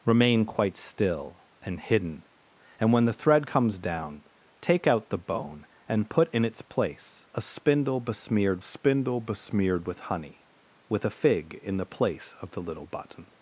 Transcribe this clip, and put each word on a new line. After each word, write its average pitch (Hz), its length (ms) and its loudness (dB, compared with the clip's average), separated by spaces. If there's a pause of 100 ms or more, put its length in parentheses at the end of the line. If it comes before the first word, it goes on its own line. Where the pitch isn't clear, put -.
Remain 117 420 6
quite 104 320 -2
still 80 640 -2 (180)
and 90 180 -8
hidden, 87 480 -2 (520)
and 113 120 4
when 120 140 6
the 117 80 0
thread 151 340 4
comes 113 340 0
down, 80 440 -6 (380)
take 175 260 2
out 117 220 2
the 101 80 -2
bone 90 500 -8 (220)
and 110 200 0
put - 240 2
in 113 120 2
its 113 160 -6
place - 760 -4
a 117 60 -2
spindle 139 580 0
besmeared 104 640 0
spindle 131 600 -2
besmeared 98 680 -2
with 90 140 -8
honey, 80 460 -8 (420)
with 107 160 -2
a 107 60 0
fig 82 520 0
in 98 140 -4
the 92 100 -4
place - 540 -4
of 90 100 -14
the 98 100 -10
little 78 260 -10
button. - 440 -14 (100)